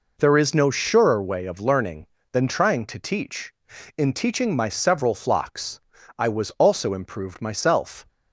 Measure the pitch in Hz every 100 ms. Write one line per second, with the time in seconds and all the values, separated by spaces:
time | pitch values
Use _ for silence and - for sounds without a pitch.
0 | _ _ 147 147 147 151 143 - - 220
1 | 202 107 95 92 92 87 110 139 101 78
2 | - _ _ 127 131 - 196 143 107 110
3 | - 202 - - - _ _ - - -
4 | 139 131 240 - 240 143 110 - - 175
5 | 127 107 - 98 64 - - - _ _
6 | - - 117 107 104 - 180 196 110 95
7 | 92 - 95 - 110 107 165 147 - -
8 | - _ _